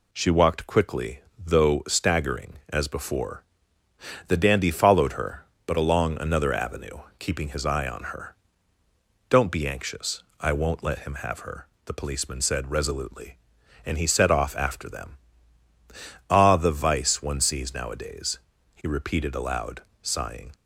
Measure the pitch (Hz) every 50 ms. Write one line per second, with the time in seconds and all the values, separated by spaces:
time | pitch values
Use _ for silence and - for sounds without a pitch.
0 | _ _ _ - - 92 82 85 85 82 82 - - - - 110 101 - - 64
1 | 60 57 64 - _ _ _ - 92 82 85 80 78 76 73 69 - - - -
2 | - 95 85 82 69 67 62 - 50 - - - _ - - 73 71 69 - -
3 | - - - 65 58 50 - - _ _ _ _ _ _ _ _ _ _ _ _
4 | - - - - - - 90 85 90 104 104 101 92 87 80 - - 101 101 87
5 | 71 65 - - 55 50 - - _ _ _ _ _ - 82 82 80 80 85 85
6 | 82 80 78 69 76 78 82 78 73 69 62 53 62 - - - - - - -
7 | - - _ _ - - 85 - 78 73 - - 76 76 71 73 67 64 57 -
8 | - - - - - - _ _ _ _ _ _ _ _ _ _ _ _ _ _
9 | _ _ _ _ _ _ - 127 120 87 - 82 73 69 69 67 - - - -
10 | - - - - _ _ _ _ - 76 73 73 78 82 80 - - 76 71 -
11 | - - 71 - - 60 - - - - - - - _ _ _ _ - 78 -
12 | - 71 67 - - - - 65 - - 76 69 67 67 71 76 73 69 69 67
13 | 64 - - - 62 60 - _ _ _ _ _ _ _ - - - 78 80 76
14 | 85 80 - - 98 87 80 71 71 69 - - 69 69 - - - - 50 50
15 | 50 - - - _ _ _ _ _ _ _ _ _ _ _ _ _ _ - -
16 | - - - - _ _ 92 98 98 98 95 85 82 85 76 71 71 78 78 65
17 | 64 - - - - 73 71 69 - - 73 69 64 60 - 64 62 58 55 -
18 | - - 50 - - - - - _ _ _ _ _ _ _ - - 80 73 69
19 | - - - 82 73 71 65 64 64 65 64 60 55 - - - _ _ _ _
20 | _ - - 78 62 55 57 - 50 62 - _ _